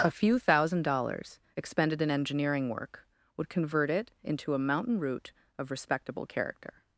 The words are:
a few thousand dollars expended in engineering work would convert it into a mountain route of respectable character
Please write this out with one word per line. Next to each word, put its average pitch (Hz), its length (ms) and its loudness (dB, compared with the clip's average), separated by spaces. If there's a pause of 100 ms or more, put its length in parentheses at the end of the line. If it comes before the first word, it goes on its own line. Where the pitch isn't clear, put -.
a 170 60 4
few 220 300 4
thousand 165 420 4
dollars 127 580 -2 (180)
expended 156 440 0
in 156 80 4
engineering 143 600 0
work - 360 -8 (300)
would 165 140 -6
convert 151 420 0
it 208 220 -2 (100)
into 147 320 -2
a 131 40 0
mountain 170 420 0
route 131 320 -4 (260)
of 135 120 -8
respectable - 540 -4
character - 600 -8 (120)